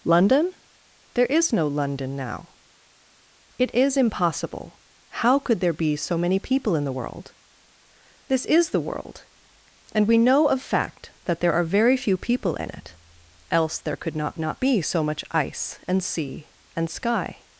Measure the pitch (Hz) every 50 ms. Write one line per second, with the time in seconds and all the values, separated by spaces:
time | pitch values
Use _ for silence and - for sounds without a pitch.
0 | _ 165 165 170 190 208 254 294 330 370 370 - _ _ _ _ _ _ _ _
1 | _ _ _ 240 247 - 277 330 320 - - 190 156 147 143 147 143 139 143 135
2 | 135 131 139 139 131 117 107 87 - - - _ _ _ _ _ _ _ _ _
3 | _ _ _ _ _ _ _ _ _ _ _ - 247 - - 240 262 277 269 277
4 | 254 226 - - 180 165 - - - - - - - 170 - _ _ _ _ _
5 | _ _ - - - 240 262 285 - - 226 175 185 175 160 - 165 156 147 147
6 | - - 180 165 170 175 190 196 - - 254 269 - 226 175 147 147 139 127 131
7 | 117 - - - - - - _ _ _ _ _ _ _ _ _ _ _ _ _
8 | _ _ _ _ _ _ 269 254 - - 302 339 330 - - 175 143 156 - -
9 | - - - - - _ _ _ _ _ _ _ _ _ _ _ _ - - 214
10 | 214 202 233 226 233 247 262 285 311 - 269 262 - - - 156 104 - - -
11 | - - _ _ _ - 170 - - 175 - 170 170 160 180 208 220 240 262 254
12 | - 208 185 180 - - 240 254 - 185 135 - 80 - - - - - - -
13 | - - - - - - _ - - - - 170 160 160 - - - 156 147 -
14 | - 170 151 156 151 - - 165 160 160 - - 247 269 269 196 156 - - 165
15 | 151 151 151 - - - - 165 135 - - - - - - - - - 185 190
16 | - - - 175 147 135 135 151 143 - _ _ _ _ _ 170 165 165 - -
17 | - 233 240 196 - - - - - _ _